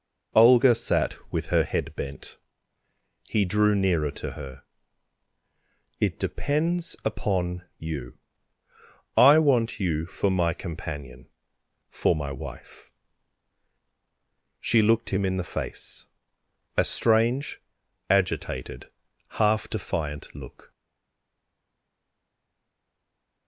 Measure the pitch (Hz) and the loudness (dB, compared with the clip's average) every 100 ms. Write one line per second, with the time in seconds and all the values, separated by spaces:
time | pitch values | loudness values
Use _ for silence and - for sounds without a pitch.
0 | _ _ _ 117 117 123 127 117 - 85 | _ _ _ 4 6 6 4 4 2 0
1 | 71 - - 82 - 85 78 87 73 - | 0 -6 -4 -4 0 0 0 -2 -4 -6
2 | 69 69 - - _ _ _ _ _ _ | -8 -8 -14 -18 _ _ _ _ _ _
3 | _ _ _ 110 92 104 104 101 95 82 | _ _ _ -2 0 2 2 4 2 2
4 | 76 - 76 69 67 65 _ _ _ _ | 0 -4 -8 -6 -10 -12 _ _ _ _
5 | _ _ _ _ _ _ _ _ _ _ | _ _ _ _ _ _ _ _ _ _
6 | 101 - 95 - - 147 165 175 - - | -2 0 -4 0 0 2 0 -2 -4 -4
7 | - - 110 95 87 87 - _ 80 73 | -4 -2 0 0 -2 -6 -10 _ -6 -4
8 | 62 - _ _ _ _ _ _ - _ | -6 -16 _ _ _ _ _ _ -20 _
9 | _ - 127 156 151 123 113 - 90 78 | _ 4 6 6 4 2 0 -2 0 0
10 | 85 - 98 92 85 80 87 80 - 73 | -4 -2 0 2 0 0 -6 -6 -6 -6
11 | 67 64 67 _ _ _ _ _ _ - | -10 -14 -18 _ _ _ _ _ _ -2
12 | 95 80 71 69 71 60 - - - _ | 0 2 -2 -4 -8 -10 -16 -20 -20 _
13 | _ _ _ _ _ _ _ _ _ _ | _ _ _ _ _ _ _ _ _ _
14 | _ _ _ _ _ _ - 113 104 113 | _ _ _ _ _ _ 0 2 2 0
15 | - 101 98 92 90 - 62 - - - | -2 -2 -2 -2 -4 -6 -6 -8 -8 -8
16 | - _ _ _ _ _ _ - 95 - | -12 _ _ _ _ _ _ -2 0 2
17 | 117 110 117 131 - - _ _ _ _ | 2 2 2 -2 -8 -14 _ _ _ _
18 | _ 98 92 80 - 67 - 64 - _ | _ 2 2 -6 -6 -8 -6 -12 -14 _
19 | _ _ _ - 107 107 - - - 87 | _ _ _ 0 2 2 -2 -8 -2 -2
20 | 73 76 - 73 64 - - _ _ _ | -2 -6 -10 -10 -12 -12 -20 _ _ _
21 | _ _ _ _ _ _ _ _ _ _ | _ _ _ _ _ _ _ _ _ _
22 | _ _ _ _ _ _ _ _ _ _ | _ _ _ _ _ _ _ _ _ _
23 | _ _ _ _ | _ _ _ _